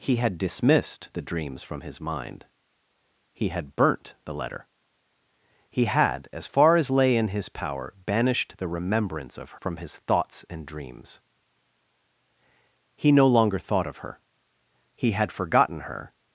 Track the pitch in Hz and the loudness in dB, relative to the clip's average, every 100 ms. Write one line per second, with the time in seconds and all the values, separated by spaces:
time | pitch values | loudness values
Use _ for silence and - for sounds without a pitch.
0 | - 120 120 85 92 - 123 151 - - | 0 2 0 0 -4 0 4 4 2 -12
1 | - 85 73 85 73 65 - 73 76 67 | -10 -10 -4 -4 -4 -8 -10 -10 -10 -8
2 | 78 76 55 50 - _ _ _ _ _ | -6 -6 -8 -14 -20 _ _ _ _ _
3 | _ _ _ _ 101 87 71 82 147 - | _ _ _ _ -2 -2 -8 0 2 2
4 | - - - 73 60 50 - _ _ _ | -8 -16 -8 -6 -6 -8 -16 _ _ _
5 | _ _ _ _ _ _ _ 127 110 135 | _ _ _ _ _ _ _ -2 0 2
6 | 117 67 - 80 - 139 156 170 131 131 | 2 0 -10 -12 -4 4 4 4 2 2
7 | 131 117 110 101 95 - 80 69 65 - | 4 2 2 -2 -6 -8 -6 -6 -10 -10
8 | - 104 127 120 - - 90 85 90 110 | -2 0 0 0 -4 -8 -6 -4 -2 0
9 | 104 78 65 - 69 - 92 82 85 - | -2 -6 -10 -14 -14 -8 -8 -6 -10 -10
10 | - 95 - - - 82 71 76 67 57 | 0 0 0 -8 -10 -12 -10 -10 -12 -14
11 | - - _ _ _ _ _ _ _ _ | -18 -20 _ _ _ _ _ _ _ _
12 | _ _ _ _ _ _ _ _ _ _ | _ _ _ _ _ _ _ _ _ _
13 | 147 143 135 120 110 95 - 98 78 - | 6 8 8 8 4 0 0 0 0 -8
14 | 57 - _ _ _ _ _ _ _ _ | -14 -16 _ _ _ _ _ _ _ _
15 | 120 98 - - 87 123 - 76 73 53 | 0 2 -2 -2 2 2 2 -2 -8 -12
16 | - _ _ | -12 _ _